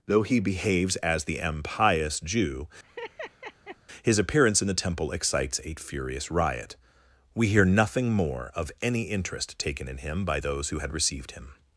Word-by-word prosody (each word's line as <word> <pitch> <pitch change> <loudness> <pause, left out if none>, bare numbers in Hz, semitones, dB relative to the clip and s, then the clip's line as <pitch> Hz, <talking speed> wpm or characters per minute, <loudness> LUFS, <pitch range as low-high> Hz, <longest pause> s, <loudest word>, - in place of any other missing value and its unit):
Though 105 +1 +4
he 120 +3 +2
'behaves 95 -1 +1
as 80 -2 0
the 80 - -4
impious 80 -1 +1
Jew, 80 - -2 1.4
his 115 -3 +4
appearance 110 -1 +5
in 95 - -2
the 100 - 0
Temple 90 -2 -2
excites - - 0
a 80 - -9
furious 65 -4 -7
riot. - - -1 0.6
We 115 +1 +3
hear 105 -1 +6
nothing 110 +6 +3
more 75 - -1
of - - -5
any 120 0 0
interest 100 -6 -5
taken 65 - -4
in 65 - -10
him 95 +2 -5
by 80 -5 0
those 70 +1 -3
who 75 - -4
had 80 +1 -6
received 80 -1 0
him. - - -17
90 Hz, 165 wpm, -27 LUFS, 75-105 Hz, 1.4 s, hear